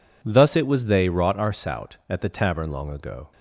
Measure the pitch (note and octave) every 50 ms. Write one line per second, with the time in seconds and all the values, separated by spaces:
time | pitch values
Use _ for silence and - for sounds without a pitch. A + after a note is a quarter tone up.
0 | _ _ _ _ _ A2 G#2 B2 C#3+ D3+ - E3 C#3+ C3+ C#3+ C3 A#2+ G#2+ G#2 F#2+
1 | F#2 F#2 E2+ F2 F2 F#2 G2+ G2 G#2+ G#2+ F#2+ - - E2 C2+ A1 - - - _
2 | _ - F#2+ F2 - F#2+ - - G#2+ F#2+ E2+ D#2+ D#2+ D#2+ C#2+ C2+ C#2+ D2 D2 C#2+
3 | D2 C2 G1+ B1 C#2+ - _ _